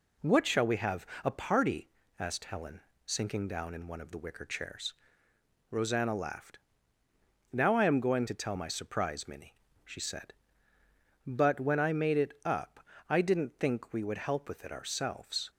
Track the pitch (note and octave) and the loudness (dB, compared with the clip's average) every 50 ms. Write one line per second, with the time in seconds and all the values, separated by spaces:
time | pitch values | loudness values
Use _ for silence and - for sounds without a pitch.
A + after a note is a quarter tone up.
0 | _ _ _ _ - D3 G#3+ D#4+ - - - C#3 A#2+ A2+ A#2 G2+ A2+ G#2 F#2 F2+ | _ _ _ _ 2 6 6 6 6 4 2 4 4 4 2 2 0 -2 -2 -2
1 | - - - - - C#3 - - - - F3+ B3 C4 D3+ F2 D2+ - _ _ _ | -8 -12 -14 -2 -2 -2 -2 -2 0 2 4 4 4 2 0 -2 -8 _ _ _
2 | _ _ _ - F#2 F2 - - - - G2+ E2+ E2 C#2+ E2+ F2+ _ _ _ _ | _ _ _ -6 -6 -4 -4 -6 -8 -8 -8 -8 -8 -10 -12 -16 _ _ _ _
3 | _ - - - A2 G2+ - G#2 G2+ F#2+ F#2 E2 E2 E2+ E2+ E2+ E2+ E2+ E2+ E2 | _ -6 -4 -4 -2 -2 -2 -2 -2 -2 -4 -6 -6 -6 -8 -10 -8 -8 -10 -10
4 | D#2 E2 E2+ E2 D#2 E2 - - - - - - - - - - - - - _ | -10 -10 -10 -8 -8 -10 -10 -10 -10 -8 -6 -8 -8 -10 -10 -10 -10 -10 -10 _
5 | _ _ _ _ _ _ _ _ _ _ _ _ _ _ - A2+ A2+ A2 A#2+ A#2 | _ _ _ _ _ _ _ _ _ _ _ _ _ _ -2 0 0 2 2 2
6 | A#2 A#2 G#2+ G2+ F2 D2+ - - - - - - _ _ _ _ _ _ _ _ | 2 2 0 -2 -2 -4 -6 -10 -12 -18 -20 -20 _ _ _ _ _ _ _ _
7 | _ _ _ _ _ _ _ _ _ _ - A#2+ C#3 F#3 A3+ A#3 G#3+ F3 D3 C3 | _ _ _ _ _ _ _ _ _ _ 0 2 4 4 4 6 6 6 6 4
8 | A#2+ B2 B2+ B2+ A#2+ A2 G#2 - - G#2+ G2+ F2+ E2+ D#2 - - F#2 - - A2 | 4 4 2 2 2 0 -4 -4 -4 -4 -4 -4 -4 -6 -6 -8 -8 -4 0 0
9 | F#2+ E2 D2+ C#2+ - - D2 C#2 D2 - _ _ _ _ _ _ _ - - - | 0 0 -2 -6 -10 -10 -12 -14 -16 -20 _ _ _ _ _ _ _ -16 -10 -8
10 | - - - - - - - _ _ _ _ _ _ _ _ _ _ _ _ _ | -8 -6 -8 -8 -12 -14 -20 _ _ _ _ _ _ _ _ _ _ _ _ _
11 | _ _ _ _ _ C#3 B2+ A#2+ D3 C#3+ C#3+ - C3 C#3 D3 D3 D3 D#3+ D#3+ D3+ | _ _ _ _ _ -8 2 4 4 4 4 2 2 2 2 4 4 2 2 2
12 | D#3 D#3 D3+ D3 C#3+ C#3 - _ _ F3 C#3 D#2+ - - _ - - - - - | 2 4 4 4 2 0 -2 _ _ 0 0 0 -2 -8 _ -20 -20 -20 -20 -20
13 | - _ D3 F3 F#3 F3+ F#3+ E3+ D3+ B2 _ _ - C#3 B2 A2+ - _ - A2+ | -2 _ 2 2 4 4 2 2 2 -2 _ _ 2 2 2 0 -2 _ -4 -2
14 | G#2+ G#2 G#2+ - - - C#3+ C#3+ C#3+ - F2 - - - - - - - - - | -2 -2 -4 -4 -2 -2 -2 -2 -2 -8 -12 -10 -10 -12 -10 -10 -8 -6 -4 -4
15 | C#3+ A#2+ - - - _ - - - - _ | -4 -4 -4 -8 -12 _ -6 -6 -6 -6 _